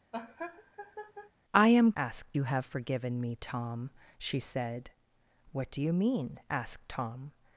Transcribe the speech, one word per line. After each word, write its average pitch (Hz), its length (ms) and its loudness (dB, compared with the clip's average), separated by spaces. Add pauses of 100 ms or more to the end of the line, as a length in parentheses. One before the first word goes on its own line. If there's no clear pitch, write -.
(1500)
"I 208 160 8
am 233 260 8
asked - 400 -6
you 139 80 2
have 131 220 0
forgiven 123 540 -4
me, 120 160 -4
Tom," 120 560 -6 (260)
she - 220 -2
said. 120 520 -4 (600)
"What 175 200 -4
do 139 100 -4
you 156 100 2
mean?" 190 480 2 (100)
asked - 380 -4
Tom. 127 460 -6 (240)